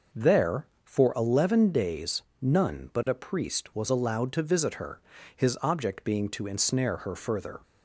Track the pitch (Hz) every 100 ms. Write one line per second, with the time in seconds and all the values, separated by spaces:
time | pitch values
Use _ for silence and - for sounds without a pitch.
0 | _ 113 127 190 85 117 - _ _ -
1 | 123 123 117 127 180 226 214 147 90 78
2 | 82 - _ _ 131 170 147 71 65 120
3 | 120 120 - 185 87 - - 107 107 127
4 | 120 110 127 160 156 175 143 - 76 -
5 | _ - - _ 127 - 143 165 113 -
6 | - 104 101 - 101 98 - 127 127 87
7 | 101 90 - 104 80 - _ _